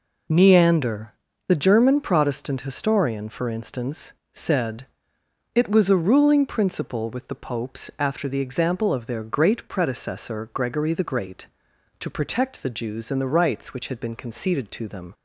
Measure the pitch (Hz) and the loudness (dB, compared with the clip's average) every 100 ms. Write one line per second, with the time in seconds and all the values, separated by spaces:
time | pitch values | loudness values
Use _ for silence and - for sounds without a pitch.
0 | _ _ _ 160 190 180 170 165 127 107 | _ _ _ 6 8 8 8 4 0 -4
1 | 110 _ _ _ - 165 185 214 254 285 | -10 _ _ _ 0 2 6 6 6 2
2 | - 170 143 139 - 131 139 - 220 220 | 2 2 2 0 -4 -4 -4 -4 0 2
3 | 143 110 107 - 123 113 113 - 123 160 | 0 -2 -8 -4 -4 -4 -6 -6 -6 -6
4 | - _ _ - - 143 113 110 - _ | -14 _ _ -8 -2 0 -2 -8 -16 _
5 | _ _ _ _ _ - 240 214 185 190 | _ _ _ _ _ 0 4 2 4 2
6 | 165 277 294 294 269 - 196 - 147 117 | 4 4 6 4 2 0 -2 -2 -6 -4
7 | 110 127 - 135 - 120 123 - - - | -4 -6 -10 -12 -6 -6 -6 -8 -12 -4
8 | 143 - 139 135 131 127 165 185 214 131 | -4 -2 -4 -4 -2 0 0 0 0 -2
9 | 117 117 110 - 170 233 _ - 156 120 | -4 -8 -6 2 2 2 _ -2 -2 -2
10 | - 95 - 107 113 - 123 147 156 165 | -6 -8 -6 -6 -6 -4 -4 -2 -2 -2
11 | 170 127 92 92 - _ _ _ _ _ | -2 -4 -6 -12 -18 _ _ _ _ _
12 | - - 143 - 254 - 135 113 113 110 | -8 -6 -4 -2 -2 -4 -8 -6 -6 -6
13 | 113 135 131 156 165 110 - 127 - 127 | -4 -2 0 2 0 -2 -8 -10 -8 -6
14 | 123 113 120 - 185 165 110 - 110 98 | -6 -6 -10 -6 -2 -2 -4 -8 -8 -8
15 | 90 - | -14 -16